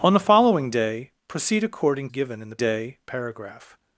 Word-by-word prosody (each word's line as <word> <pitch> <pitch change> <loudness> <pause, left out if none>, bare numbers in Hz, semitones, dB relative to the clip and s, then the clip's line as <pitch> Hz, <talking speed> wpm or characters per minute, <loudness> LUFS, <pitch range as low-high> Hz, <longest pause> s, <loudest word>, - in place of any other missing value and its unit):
On 180 +2 +6
the 200 - +6
following 210 - +5
day, 115 +2 -3 0.2
proceed 210 +6 -1
according 145 -11 -2
given 125 -3 -6
in 110 - -15
the 110 - -16
day 115 +2 -3
paragraph. 115 -5 -11
130 Hz, 165 wpm, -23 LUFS, 115-180 Hz, 0.2 s, On